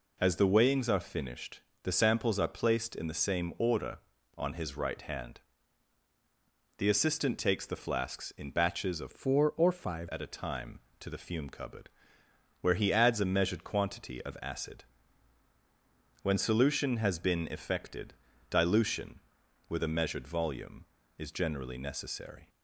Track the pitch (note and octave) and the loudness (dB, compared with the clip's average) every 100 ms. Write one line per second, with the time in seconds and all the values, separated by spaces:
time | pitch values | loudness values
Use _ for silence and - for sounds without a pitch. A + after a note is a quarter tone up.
0 | _ _ F#2+ F2 G2 G#2 B2+ C#3 A#2 G2 | _ _ 0 4 6 8 6 4 2 0
1 | - E2 C2 C2 - - _ _ - F2 | 0 -6 -4 -8 -12 -16 _ _ -2 4
2 | A2 A2+ A#2+ G2 E2 - A#2 A2+ - - | 4 4 2 2 0 2 2 2 0 -6
3 | E2 - - F#2 F2 - A#2 A#2+ C2 - | -6 -2 -2 0 -2 0 2 2 -2 -8
4 | _ _ _ - C#2+ D2+ D#2 C#2 C#2 - | _ _ _ -6 -6 -4 -6 -2 -4 -4
5 | - C#2 A#1+ - _ _ _ _ _ _ | -6 -8 -8 -14 _ _ _ _ _ _
6 | _ _ _ _ _ _ _ - G2+ G2+ | _ _ _ _ _ _ _ -2 0 2
7 | D#3+ - C#3 G#2+ G#2 G2 - F2 - C2+ | 0 0 -2 0 0 0 -4 -8 -4 -2
8 | C2 - - - C#2+ E2+ F2 - F#2+ E2 | -4 -8 -12 -8 -4 0 0 0 -4 -4
9 | C2+ - C3+ C3+ D3 - F3 F3 G2+ E2 | -8 -6 0 2 2 4 2 2 -6 -6
10 | E2+ D#2+ D2+ - F2 C2 A#1 - _ _ | -6 -6 -8 -6 -4 -4 -6 -14 _ _
11 | - D2 - A#2+ A2 - A#1+ G1+ - _ | -10 -10 -6 -6 -6 -8 -10 -12 -18 _
12 | _ _ _ _ _ _ F2+ F2+ G2+ G2 | _ _ _ _ _ _ 2 4 4 6
13 | A#2+ A#2 F#2 F#2+ F#2+ E2+ - G#2 G2+ - | 6 4 2 4 2 -2 -2 0 0 -4
14 | - B1+ - - C#2 C2+ - - - _ | -10 -8 -8 -8 -8 -8 -10 -14 -20 _
15 | _ _ _ _ _ _ _ _ _ _ | _ _ _ _ _ _ _ _ _ _
16 | _ _ G2 G2 - A2 C#3 - C#3 A#2 | _ _ 0 2 4 4 4 4 0 2
17 | G#2+ E2+ F#2 E2+ E2 - - F#2 - A#1+ | 0 2 0 0 0 -6 -4 -4 -4 -10
18 | G#1 - _ _ _ F2+ E2+ G#2+ G#2+ - | -10 -16 _ _ _ 2 4 4 2 -4
19 | - - _ _ _ _ _ E2 D#2+ D#2+ | -8 -16 _ _ _ _ _ -2 0 0
20 | D#2+ D2 B1+ E2+ E2 B1 G1+ G#1 - _ | 0 -4 -4 -2 -2 -4 -10 -14 -20 _
21 | _ - D#2+ - E2 C#2+ B1+ B1+ C#2 - | _ -10 -10 -2 -2 -2 -6 -8 -8 -8
22 | - - G1+ - - _ | -10 -10 -12 -16 -20 _